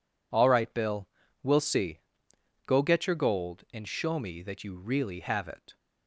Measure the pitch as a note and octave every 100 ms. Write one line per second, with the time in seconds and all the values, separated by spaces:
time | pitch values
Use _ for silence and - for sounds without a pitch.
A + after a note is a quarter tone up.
0 | _ _ _ A2 B2+ A#2+ A2+ A#2+ A2 G#2
1 | G2 _ _ _ C3 D3 - A#2+ F#2 D#2+
2 | _ _ _ _ _ _ - C3+ D3 E3+
3 | - E3+ C3 G2 F2 F2 - A2+ G#2 -
4 | D#3+ E3 G2+ E2+ F#2+ G2 G#2 F2+ G2 C#3
5 | A2+ F2+ - G#2+ E2+ - - _ _ _